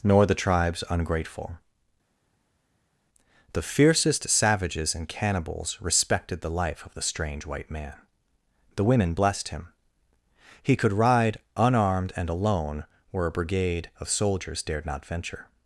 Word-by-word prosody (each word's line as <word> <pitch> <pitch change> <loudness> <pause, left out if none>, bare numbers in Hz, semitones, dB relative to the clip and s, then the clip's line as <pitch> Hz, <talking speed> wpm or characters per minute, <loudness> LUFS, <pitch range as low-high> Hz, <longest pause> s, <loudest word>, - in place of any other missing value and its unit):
Nor 100 0 +7
the 95 - +2
tribes 85 -2 +1
ungrateful. 85 0 -4 2.0
The - - -2
fiercest 155 0 +4
savages 90 -7 +3
and 80 -1 -9
cannibals 95 -5 -4
respected - - +2
the - - -6
life 85 -1 -4
of - - -20
the - - -13
strange 75 -1 -3
white - - -9
man. 75 -2 -10 0.8
The 100 - 0
women 110 -9 +3
blessed 100 +2 0
him. 80 +2 -13 0.9
He 135 - +4
could 115 -4 +1
ride 115 0 +4 0.2
unarmed 100 -6 +2
and 90 -2 -4
alone 85 -5 -2 0.3
where 90 -3 -2
a 80 - -2
brigade 90 0 -2
of - - -10
soldiers 100 -5 -1
dared 75 0 -6
not 70 0 -7
venture. 85 0 -8
90 Hz, 135 wpm, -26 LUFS, 80-105 Hz, 2.0 s, Nor